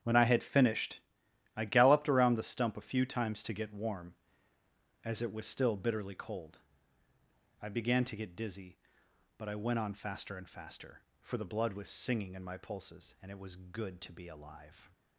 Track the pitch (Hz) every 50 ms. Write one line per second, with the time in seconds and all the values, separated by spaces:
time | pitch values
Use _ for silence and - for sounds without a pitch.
0 | _ 120 117 120 120 113 123 113 - - - 143 127 117 110 - - - - -
1 | _ _ _ _ _ _ _ _ _ _ _ 113 113 101 - 123 123 135 147 147
2 | - - 135 131 127 123 120 110 107 - - - 123 113 - 107 - - - 127
3 | 127 127 - 123 117 110 107 - - - 104 95 110 104 104 101 107 110 101 90
4 | 85 90 - _ _ _ _ _ _ _ _ _ _ _ _ _ _ _ _ _
5 | - 113 113 - 120 110 107 107 107 - - - 135 120 107 95 92 120 110 107
6 | 101 98 95 - - - 107 92 80 78 - - _ _ _ _ _ _ _ _
7 | _ _ _ _ _ _ _ _ _ _ _ _ - 107 101 117 107 117 123 127
8 | 123 - - 101 110 92 87 92 113 107 95 101 92 90 - _ _ _ _ _
9 | _ _ _ _ _ _ _ _ 110 104 104 104 104 120 120 117 110 104 98 -
10 | - 104 98 - - - 98 92 92 - - 87 82 80 - - - 73 - -
11 | _ _ _ _ _ - - 110 104 85 104 107 117 113 98 101 98 - - -
12 | - - 127 110 101 92 92 95 92 90 90 92 - - 107 98 - - 85 82
13 | - - - _ - 95 101 95 98 95 90 92 92 90 85 113 110 95 90 87
14 | - - 85 87 90 85 80 76 76 76 76 73 76 76 - - - - _ _
15 | _ _ _